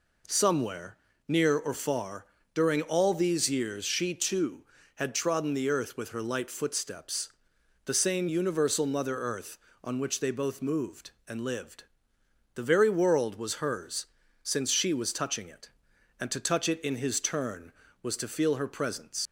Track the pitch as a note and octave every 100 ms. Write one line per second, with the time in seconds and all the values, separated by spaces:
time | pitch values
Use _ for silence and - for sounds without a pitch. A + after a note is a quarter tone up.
0 | _ _ - - G3+ D#3+ A2+ F2+ F#2 -
1 | _ _ - D#3+ D#3+ D3 D3 B2+ - C3
2 | G2 G2 - _ _ - D#3+ D3+ D#3 D#3+
3 | G3 E3+ F3 E3 B2+ C3+ A2+ G2+ G2+ -
4 | F3+ D#3+ - F#3+ C#3+ - _ - - -
5 | C#3 - E3+ D#3+ D3+ C#3 C3+ C#3+ A2+ -
6 | A2 A#2 A2+ B2+ B2 - D3 - - F2+
7 | - - - _ _ _ _ _ - B2+
8 | F#3 F#3 F3+ D#3+ F#3 D#3 D3+ - C#3+ C#3+
9 | C3+ B2+ A#2+ G#2 - - _ _ B2 B2+
10 | C3+ - C3+ B2+ C#3 C3+ C3+ D#3 A2+ -
11 | - _ - A2+ B2 A#2+ F2+ - - _
12 | _ _ _ _ _ - A#2+ F3 G#3+ F3
13 | F3+ D#3 A2+ G2+ A2+ - D3+ G#2+ D#2+ -
14 | - _ _ _ - D3 B2+ - F#3+ C#3
15 | A2+ - C#3 A#2 F2+ D2+ - _ _ _
16 | _ _ B2 C#3 - E3+ E3+ D#3+ C#3+ B2+
17 | C3+ A2+ - D#3 B2 F#2 E2+ _ - _
18 | B2 - - - D#3 C3+ C3+ - C3+ F#2
19 | D#2 - -